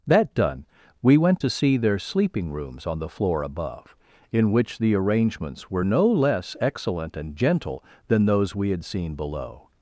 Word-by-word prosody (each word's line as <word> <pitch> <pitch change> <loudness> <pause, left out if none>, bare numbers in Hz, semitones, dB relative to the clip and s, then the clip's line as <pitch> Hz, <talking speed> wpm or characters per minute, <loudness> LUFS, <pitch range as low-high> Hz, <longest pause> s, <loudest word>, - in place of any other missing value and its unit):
That - - +5
done, 70 +1 -1 0.4
we 135 +4 +8
went 180 +3 +3
to 135 - -1
see 135 -2 +3
their 110 -4 +1
sleeping 110 - -2
rooms 75 -1 -9
on 80 -1 -3
the 80 - -7
floor - - -2
above, 70 0 -9 0.4
in 110 -2 +3
which 120 -1 +1
the 110 -2 +3
arrangements 100 - -1
were 90 -1 -1
no 110 - +3
less 145 - +1
excellent 80 -3 -3
and 75 0 -9
gentle 145 - -1 0.2
than 110 -2 +4
those 100 -1 +2
we 100 0 -1
had 90 -4 -3
seen 85 -6 -6
below. 75 0 -9
100 Hz, 175 wpm, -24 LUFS, 80-115 Hz, 0.4 s, we